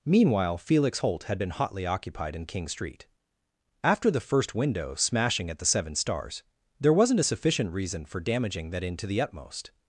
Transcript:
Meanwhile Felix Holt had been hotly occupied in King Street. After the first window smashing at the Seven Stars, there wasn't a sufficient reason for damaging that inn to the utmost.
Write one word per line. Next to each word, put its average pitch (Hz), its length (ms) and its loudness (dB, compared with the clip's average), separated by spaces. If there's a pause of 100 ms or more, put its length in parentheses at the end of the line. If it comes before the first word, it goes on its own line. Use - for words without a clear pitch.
Meanwhile 110 520 4
Felix 143 420 2
Holt 98 280 0
had 98 160 -4
been 95 120 -2
hotly 95 360 -4
occupied 85 500 -4
in 82 100 -8
King 85 220 -6
Street. - 380 -10 (760)
After 208 280 2
the 139 100 0
first - 340 0
window 92 400 -2
smashing 113 540 0
at 82 100 -6
the - 60 -10
Seven 80 300 0
Stars, 73 480 -6 (360)
there 147 140 6
wasn't 226 280 6
a 147 40 2
sufficient 110 500 0
reason 87 320 -4
for - 140 -8
damaging 92 520 -2
that 90 120 -4
inn 90 140 -4
to 104 100 -8
the 98 140 0
utmost. - 500 -8 (180)